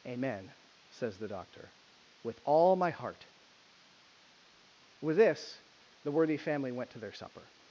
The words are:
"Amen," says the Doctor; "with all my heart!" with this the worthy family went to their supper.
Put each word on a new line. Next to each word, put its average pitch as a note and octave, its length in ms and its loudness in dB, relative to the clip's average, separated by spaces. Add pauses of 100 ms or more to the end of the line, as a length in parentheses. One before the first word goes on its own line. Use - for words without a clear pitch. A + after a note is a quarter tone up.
"Amen," B2 480 -6 (360)
says G2 300 -6
the G#2+ 80 -6
Doctor; - 460 -14 (500)
"with A#2 200 -8
all E3 320 6
my F3+ 140 0
heart!" A#2+ 380 -10 (1700)
with D#3 180 0
this G3 440 4 (420)
the D3 80 -4
worthy D#3 260 4
family C#3 340 -4
went B2 200 -8
to - 80 -16
their G#2 120 -10
supper. - 400 -16 (200)